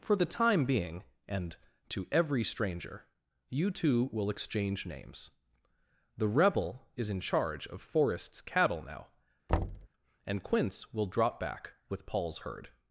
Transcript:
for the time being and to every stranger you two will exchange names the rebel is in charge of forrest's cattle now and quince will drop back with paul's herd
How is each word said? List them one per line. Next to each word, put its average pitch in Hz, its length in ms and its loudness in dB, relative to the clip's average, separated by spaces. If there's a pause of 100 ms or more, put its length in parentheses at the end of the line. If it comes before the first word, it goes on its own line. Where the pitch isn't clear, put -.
for 208 140 4
the 180 100 2
time 214 400 2
being 92 380 0 (240)
and 92 300 -4 (320)
to - 220 -4
every 143 320 2
stranger - 600 -4 (440)
you 156 200 0
two 135 420 2
will 104 200 0
exchange 101 560 -2
names 67 440 -10 (880)
the 107 100 2
rebel 113 680 2
is 107 160 -2
in 92 100 -2
charge 80 460 -2
of - 160 -12
forrest's - 580 2
cattle 139 400 2
now - 280 -12 (1160)
and 101 200 -2
quince - 500 0
will 107 140 0
drop 113 340 0
back - 340 -6 (140)
with - 160 -6
paul's 85 360 -2
herd - 280 -10 (220)